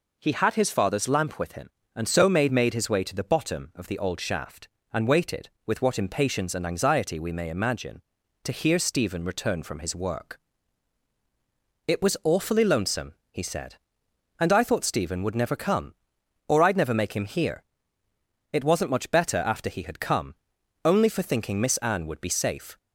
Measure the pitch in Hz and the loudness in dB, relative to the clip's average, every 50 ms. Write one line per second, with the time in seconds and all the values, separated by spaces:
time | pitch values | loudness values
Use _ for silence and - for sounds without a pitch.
0 | _ _ _ _ - 156 135 - 185 214 - 220 202 - - - 104 95 98 104 | _ _ _ _ -2 -2 0 2 2 2 4 2 0 2 2 2 2 2 2 0
1 | - 123 135 147 156 139 - - 87 - - - 65 - _ _ _ _ _ 113 | 0 0 0 0 0 -2 -4 -8 -8 -8 -8 -14 -16 -16 _ _ _ _ _ -6
2 | 110 - - 175 175 196 185 160 143 143 131 127 120 120 117 117 - - 110 95 | -4 2 4 6 6 6 6 4 4 4 4 4 2 2 2 -2 0 2 0 0
3 | 95 - 95 98 95 _ 160 156 - - 92 73 69 73 _ - 92 - 104 - | 0 -2 -6 -6 0 _ 0 0 0 -4 -6 -6 -8 -12 _ -16 -8 -8 -6 -2
4 | 95 95 87 - - - 101 78 64 - - - - _ _ _ _ _ - 113 | -2 -2 -2 -4 -4 -4 -4 -4 -4 -8 -16 -20 -20 _ _ _ _ _ -2 0
5 | 110 117 143 170 175 - - - - - _ _ _ - 110 - 127 131 - - | 2 4 4 2 2 0 -8 -10 -10 -16 _ _ _ -4 -2 2 0 0 0 0
6 | 98 90 - - 143 127 - - 95 90 - 92 87 87 87 85 131 135 156 135 | -4 -4 0 0 0 0 0 -2 -4 -4 -4 -4 -4 -4 -2 0 2 2 2 2
7 | 95 - 87 78 80 87 85 85 85 80 82 92 104 123 123 - - 71 55 - | 0 -4 -6 -6 -4 -4 -4 -4 -4 -4 -4 -2 -2 -2 -2 -4 -6 -12 -14 -14
8 | _ _ _ _ _ _ _ _ _ - 123 - - 156 165 180 - - - 143 | _ _ _ _ _ _ _ _ _ -6 -6 0 2 2 2 2 0 0 0 0
9 | 117 92 92 85 85 92 - - - 120 92 80 78 - 80 73 76 82 - 87 | 0 0 -2 -4 -4 -4 -6 -4 -2 -2 -2 -2 -4 -8 -10 -8 -8 -8 -6 -4
10 | 92 92 80 - - _ - _ _ _ _ _ _ _ _ _ _ _ _ _ | -4 -4 -4 -6 -10 _ -20 _ _ _ _ _ _ _ _ _ _ _ _ _
11 | _ _ _ _ _ _ _ _ _ _ _ _ _ _ _ _ _ - 165 - | _ _ _ _ _ _ _ _ _ _ _ _ _ _ _ _ _ -2 -2 0
12 | 190 196 - - _ 160 165 190 - - 233 220 226 202 160 117 98 - - - | 0 0 0 0 _ 2 2 2 2 0 2 2 4 4 2 2 0 -2 -4 -4
13 | 69 69 - _ _ _ _ - 87 - - 76 65 64 - _ _ _ _ _ | -6 -10 -16 _ _ _ _ -8 -8 -6 -8 -10 -10 -10 -16 _ _ _ _ _
14 | _ _ _ _ _ _ _ _ 165 170 196 214 240 - 247 165 - - - 117 | _ _ _ _ _ _ _ _ 2 4 4 4 4 2 0 0 0 -2 -2 -2
15 | 90 80 92 90 95 107 101 117 120 - 147 - - 202 196 110 73 67 - _ | -2 -2 -4 -2 -2 -2 0 -2 -2 -2 -2 -4 -2 -2 -2 -2 -2 -8 -16 _
16 | _ _ _ _ _ _ _ _ _ - 151 151 165 185 202 196 156 127 117 110 | _ _ _ _ _ _ _ _ _ 2 4 4 6 4 4 2 0 2 2 0
17 | 107 - - 107 101 101 - 175 160 98 67 - _ _ _ _ _ _ _ _ | 0 0 -2 -6 -6 -4 -2 -2 -2 -2 -4 -8 _ _ _ _ _ _ _ _
18 | _ _ _ _ _ _ _ _ _ _ - 151 127 147 170 170 196 131 135 123 | _ _ _ _ _ _ _ _ _ _ -4 -2 2 2 2 2 2 -2 -2 -4
19 | - - - 165 170 - - 90 - - 110 - - 101 - 101 87 - - - | -2 2 0 2 2 2 -2 0 0 0 -2 -2 -4 -6 -6 -6 -8 -8 -8 -8
20 | - - 156 104 71 67 - _ _ _ _ _ _ _ _ _ _ 160 185 214 | 0 0 0 0 0 -6 -14 _ _ _ _ _ _ _ _ _ _ 6 6 8
21 | 220 220 - - 180 - 147 117 - - 101 98 113 131 - - - 117 107 90 | 6 4 2 -2 -2 0 -2 -2 0 -2 0 0 2 2 0 0 0 -2 -2 -2
22 | 80 78 78 - - 90 - - - 120 78 67 - - - _ _ _ | -2 -6 -8 -6 -4 -4 -2 0 -2 -2 -4 -4 -12 -18 -20 _ _ _